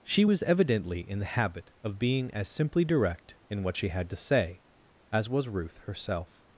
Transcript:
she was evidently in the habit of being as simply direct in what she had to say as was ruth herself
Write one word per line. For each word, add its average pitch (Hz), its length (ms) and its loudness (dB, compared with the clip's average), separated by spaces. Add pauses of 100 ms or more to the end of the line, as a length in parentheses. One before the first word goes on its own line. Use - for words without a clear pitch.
she - 220 4
was 208 200 4
evidently 123 580 2
in 98 180 -6
the 101 60 -2
habit 92 580 -2
of 104 160 -6
being 127 340 0
as 104 160 -4
simply 160 360 0
direct 127 520 0 (120)
in 101 160 -2
what 92 140 -2
she 104 120 -2
had 87 220 -4
to - 60 -8
say 90 480 0 (480)
as 110 180 0
was 131 180 -2
ruth 90 300 -6
herself - 680 -8 (140)